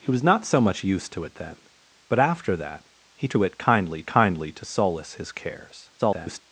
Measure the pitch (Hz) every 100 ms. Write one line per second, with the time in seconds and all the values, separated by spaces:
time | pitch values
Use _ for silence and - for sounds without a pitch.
0 | - 127 156 220 - 139 110 - 95 95
1 | - - 76 - 80 - _ _ _ _
2 | _ 117 147 170 - 87 73 76 _ _
3 | _ _ 135 117 92 - - 113 87 80
4 | - 123 107 85 78 - - - 98 82
5 | 76 - - - - - - - - _
6 | 110 90 85 - _